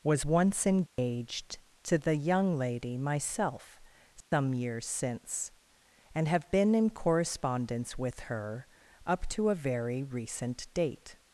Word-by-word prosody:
Was 150 -1 +3
once 175 +7 +4
engaged 125 -11 0 0.3
to 170 - +4
the 155 +1 +2
young 180 +2 +3
lady 125 -1 -3
myself 145 +1 -2 0.3
some 135 -3 0
years 120 -2 -3
since, 120 +1 -3 0.6
and 160 +1 +1
have 170 -1 +1
been 200 +3 +6
in 220 -1 +5
correspondence 125 - 0
with 125 -1 -4
her 110 +2 -7 0.4
up 180 +1 0
to 215 -1 +1
a 205 - +3
very 125 -4 -2
recent 125 -1 -6
date. 170 -8 -3
140 Hz, 125 wpm, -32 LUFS, 120-170 Hz, 0.6 s, been